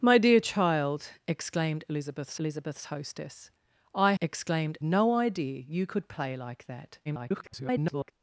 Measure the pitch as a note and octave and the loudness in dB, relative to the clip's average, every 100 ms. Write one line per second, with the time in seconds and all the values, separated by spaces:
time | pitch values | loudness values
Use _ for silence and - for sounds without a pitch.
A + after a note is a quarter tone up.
0 | A#3+ B3 A#3 A#3 - F#3+ F3 D#3 C#3+ D3 | 8 8 8 6 6 2 4 4 0 -2
1 | - - - D#3+ - E3+ D#3+ D#3 - D3 | -8 -12 -6 -4 -2 -2 0 -2 -4 -6
2 | C#3+ C#3+ C#3+ - D#3 D3 D3+ D3 - D3 | -4 -8 -10 -4 -4 -4 -8 -10 -10 -8
3 | - - C3+ - - _ _ _ _ G3+ | -8 -10 -12 -14 -20 _ _ _ _ 2
4 | G3 G3 E3 - - D#3+ D#3 D#3 D#3 F#3 | 2 4 -2 -4 -2 0 0 -2 0 4
5 | A3+ A#3+ A#3+ F#3 C3+ C3+ C3 E3+ F#3 G#3 | 4 4 0 -2 -4 -6 -6 -4 -2 -4
6 | - - C3+ C3 A#2+ A#2+ - B2 - - | -6 -6 -6 -6 -10 -12 -12 -14 -14 -12
7 | D3+ D3 A#2+ G3 - - C3+ B3+ D#3 C#3+ | -8 -6 -4 -6 -6 -8 -2 0 0 -2
8 | - _ | -8 _